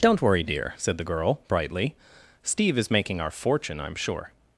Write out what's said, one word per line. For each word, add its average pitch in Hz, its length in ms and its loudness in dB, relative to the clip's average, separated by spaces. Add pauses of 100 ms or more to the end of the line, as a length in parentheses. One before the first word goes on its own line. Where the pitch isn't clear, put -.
"Don't 226 200 6
worry, 98 200 4
dear," 73 360 -4
said 90 200 -2
the 85 60 -8
girl, 85 480 0
brightly. 90 480 -2 (460)
"Steve 180 360 0
is 110 100 0
making 101 300 0
our 78 120 -2
fortune, 120 500 -4
I'm 76 160 -8
sure." 85 340 -6 (260)